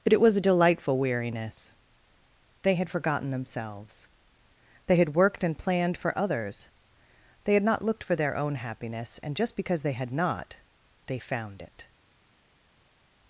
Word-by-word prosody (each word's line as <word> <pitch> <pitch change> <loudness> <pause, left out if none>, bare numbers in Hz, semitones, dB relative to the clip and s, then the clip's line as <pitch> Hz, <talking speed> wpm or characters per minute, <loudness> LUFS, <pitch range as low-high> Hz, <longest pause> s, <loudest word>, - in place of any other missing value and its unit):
But 220 - +5
it 215 - +6
was 225 -2 +8
a 200 - +3
delightful 175 -7 +5
weariness. 120 -4 -3 0.9
They 195 -1 +4
had 180 -1 -2
forgotten 160 -5 -1
themselves. 110 -5 -6 0.8
They 185 - +6
had 170 -4 +4
worked 195 +2 +4
and 165 -4 0
planned 180 -2 0
for 170 - -3
others. 115 - -2 0.7
They 205 - +2
had 205 0 +5
not 220 -2 +2
looked 220 +1 -1
for 175 - +1
their 150 -4 0
own 145 0 -2
happiness, 115 -2 -4
and 150 -2 -6
just 230 +7 0
because 180 -5 -2
they 145 -2 0
had 130 -1 -6
not, 135 - -2 0.5
they 130 -1 -4
found 105 -6 -7
it. 85 - -17
150 Hz, 155 wpm, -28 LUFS, 120-185 Hz, 0.9 s, was